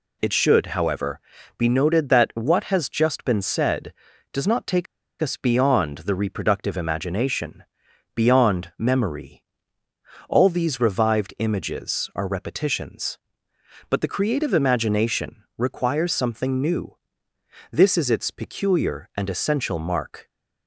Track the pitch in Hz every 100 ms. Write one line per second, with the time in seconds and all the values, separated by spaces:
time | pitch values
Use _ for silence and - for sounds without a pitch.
0 | _ _ 107 - 151 113 85 92 82 71
1 | 71 69 _ - - _ 120 127 151 165
2 | 139 127 117 - 117 185 - 190 143 -
3 | 156 - - 110 - - 139 80 - _
4 | _ _ _ 135 151 240 - 180 180 _
5 | _ _ - - 123 120 139 120 78 73
6 | 85 95 101 - 90 98 104 90 82 80
7 | 87 92 131 - 78 90 - _ _ _
8 | _ - 113 127 117 90 - - 113 131
9 | 98 73 67 - _ _ _ _ _ _
10 | _ - - 120 185 170 165 - 117 95
11 | 110 110 98 - 110 104 80 73 - -
12 | - - 95 92 - - 151 - 71 -
13 | - - _ _ _ _ _ - - -
14 | - - 202 262 294 185 135 123 113 104
15 | 113 - - - _ - 123 - 123 147
16 | 170 - 123 113 131 131 147 151 - _
17 | _ _ _ _ _ - - 117 196 -
18 | 123 113 - - 110 - 196 180 90 73
19 | - - 98 90 - 147 - 87 82 85
20 | 76 - _ _ _ _